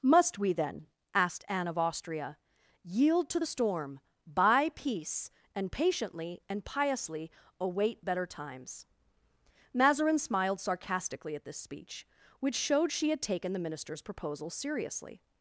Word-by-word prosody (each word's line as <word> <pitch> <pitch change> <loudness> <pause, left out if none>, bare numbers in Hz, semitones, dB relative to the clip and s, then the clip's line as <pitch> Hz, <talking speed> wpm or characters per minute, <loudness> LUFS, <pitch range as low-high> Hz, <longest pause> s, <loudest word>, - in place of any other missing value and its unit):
"Must 335 -1 +7
we, 200 -2 +3
then," 155 -2 -3 0.3
asked 180 -1 +3
Anne 185 -3 -1
of 170 0 -5
Austria, 165 -2 -2 0.4
"yield 285 - +4
to 340 - +1
the 330 -1 0
storm, 170 - -1 0.3
buy 220 - +6
peace, 205 - -3 0.2
and 195 -2 -3
patiently 195 - -1
and 200 0 -3
piously 230 - -2 0.3
await 200 +5 0
better 180 -1 0
times?" 140 -5 -11 0.9
Mazarin 295 +4 +6
smiled 195 -9 +1
sarcastically 185 -4 -3
at 145 - -9
this - - -9
speech, - - -11 0.3
which 275 +1 0
showed 295 +2 +3
she 305 - +2
had 310 - 0
taken 185 -1 -1
the 180 -3 -3
minister's 155 -1 -7
proposal 155 -6 -7
seriously. 290 - -5
190 Hz, 135 wpm, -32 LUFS, 165-275 Hz, 0.9 s, Must